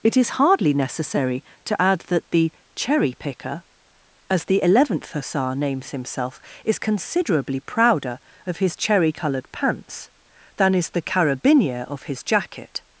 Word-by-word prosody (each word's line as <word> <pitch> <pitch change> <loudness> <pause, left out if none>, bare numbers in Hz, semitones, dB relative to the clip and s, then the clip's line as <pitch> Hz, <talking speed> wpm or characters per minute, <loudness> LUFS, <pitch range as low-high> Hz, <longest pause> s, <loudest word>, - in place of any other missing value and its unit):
It 225 +3 +4
is 255 +1 +3
hardly 290 - +5
necessary 135 -2 -1 0.2
to 215 - -2
add 190 0 +4
that 175 -2 -1
the 165 -1 +3 0.2
"Cherry 275 - +1
picker," 140 -4 -7 0.7
as 185 -3 +1
the 190 +1 +2
Eleventh 225 +12 +3
Hussar 135 -4 -3
names 140 -1 -3
himself, 125 -1 -6 0.2
is 220 - +1
considerably 190 - -1
prouder 145 - +2 0.3
of 175 -2 -4
his 185 -3 0
cherry 195 -7 +3
coloured 140 -5 -4
pants - - -4 0.5
than 190 -1 +4
is 180 -3 +1
the 175 - -3
Carabinier 155 - +3
of 145 -2 -9
his 140 -3 -7
jacket. - - -2
165 Hz, 145 wpm, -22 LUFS, 135-200 Hz, 0.7 s, hardly